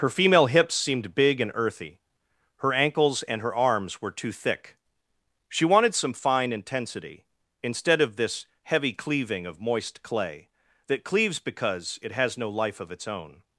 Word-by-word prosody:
Her 135 Hz, -, +2 dB
female 185 Hz, -4 st, +7 dB
hips 165 Hz, +5 st, +5 dB
seemed 120 Hz, -10 st, -1 dB
big 140 Hz, -1 st, +4 dB
and 115 Hz, -4 st, -1 dB
earthy, 110 Hz, -9 st, -4 dB, 0.6 s
her 135 Hz, 0 st, 0 dB
ankles 145 Hz, -1 st, +3 dB
and 115 Hz, -2 st, -4 dB
her 120 Hz, -, -3 dB
arms 110 Hz, -7 st, 0 dB
were -, -, -5 dB
too -, -, -7 dB
thick. -, -, -4 dB, 0.7 s
She -, -, -1 dB
wanted 210 Hz, +7 st, +6 dB
some 135 Hz, -, 0 dB
fine 130 Hz, -1 st, +1 dB
intensity, 115 Hz, +3 st, -7 dB, 0.4 s
instead 155 Hz, +7 st, +2 dB
of 115 Hz, -8 st, +2 dB
this 115 Hz, -1 st, -3 dB, 0.2 s
heavy 145 Hz, -6 st, 0 dB
cleaving 125 Hz, -13 st, -3 dB
of 85 Hz, -1 st, -12 dB
moist 115 Hz, -2 st, -4 dB
clay, -, -, -5 dB, 0.4 s
that 135 Hz, -, -2 dB
cleaves 200 Hz, -4 st, +2 dB
because 90 Hz, -1 st, -4 dB
it -, -, -9 dB
has 125 Hz, -3 st, 0 dB
no 115 Hz, -3 st, -5 dB
life 105 Hz, 0 st, -3 dB
of -, -, -11 dB
its -, -, -11 dB
own. -, -, -10 dB
130 Hz, 170 wpm, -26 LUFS, 110-150 Hz, 0.7 s, female